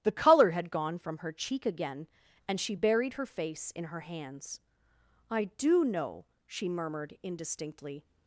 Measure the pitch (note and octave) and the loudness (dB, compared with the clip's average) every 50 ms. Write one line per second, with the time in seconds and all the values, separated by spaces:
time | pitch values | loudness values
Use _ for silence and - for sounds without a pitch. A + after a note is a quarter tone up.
0 | _ G#3+ G#3 - - D#4 E4 D#4 B3 F3 E3 F3 F3 E3+ - D#3+ D#3 D#3 E3+ F3 | _ 0 -2 6 8 10 10 10 10 6 6 -2 -4 -2 -2 -2 0 -2 -4 -4
1 | - F3 D#3+ D#3 - D#3+ D#3+ - - - C4+ C4 - A#3+ F3 D3+ E3 C#3 C3+ C#3 | -6 -8 -8 -4 -6 -8 -6 -6 -6 -4 -4 -2 -2 -4 -2 -2 -6 -6 -6 -8
2 | E3 _ _ _ _ _ _ _ _ - G3 F#3 - - G#3 E3 G#3+ G#3+ A3 A3+ | -12 _ _ _ _ _ _ _ _ -4 -4 -2 -2 -4 -2 2 2 4 4 4
3 | B3+ C4 - - C4+ - - - E3 D#3+ D#3+ - - - - - E3+ D#3 E3 E3 | 2 -2 -4 -6 -8 -8 -6 -6 -6 -6 -6 -8 -12 -10 -8 -8 -8 -8 -8 -10
4 | D#3 E3+ F3 D#3+ D3 C3 C#3 C#3 - - - - _ _ _ _ _ _ _ _ | -10 -10 -10 -10 -10 -10 -12 -14 -14 -14 -14 -16 _ _ _ _ _ _ _ _
5 | _ _ _ _ _ _ A3+ A3 G#3+ F#3+ _ - - D4+ F4 F4+ E4 B3+ G3+ E3+ | _ _ _ _ _ _ -2 -2 -2 -2 _ -2 2 4 4 6 4 2 0 -2
6 | D3 G#2+ D#2+ F2+ - _ _ _ _ _ - - G#3 F3+ F3 F3 E3 D#3+ D3+ D3+ | -2 -4 -6 -12 -18 _ _ _ _ _ -8 -6 -4 -2 -2 -2 -4 -4 -4 -6
7 | D3+ D3 - - - F#3+ F3 E3 E3 - - - D#3+ D3+ D3+ - D3 D3 C#3+ D3 | -8 -8 -12 -12 -10 -8 -8 -8 -8 -8 -8 -8 -8 -10 -10 -12 -12 -12 -12 -12
8 | _ _ _ _ _ | _ _ _ _ _